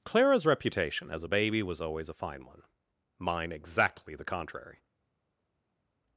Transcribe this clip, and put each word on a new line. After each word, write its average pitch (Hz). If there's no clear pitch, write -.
Clara's 247
reputation 101
as 80
a 82
baby 107
was 87
always 80
a 82
fine 71
one, -
mine 85
exactly 82
the -
contrary. -